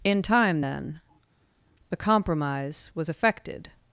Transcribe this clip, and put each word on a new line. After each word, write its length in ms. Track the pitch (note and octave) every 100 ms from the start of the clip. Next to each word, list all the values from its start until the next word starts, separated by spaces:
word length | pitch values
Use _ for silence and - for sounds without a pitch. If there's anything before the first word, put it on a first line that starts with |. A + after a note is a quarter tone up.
In 180 | G3 G3+
time, 400 | F#3+ A#3+ G#3+ D#3+
then, 420 | C#3 C#3 C3+ D#3 _ _ _ _ _ _ _ _ _
the 80 | -
compromise 920 | G#3 A3 F#3+ D#3 C#3+ C#3 C#3 D#3 -
was 140 | - D#3+
effected. 600 | D#3+ A3+ - - - - _ _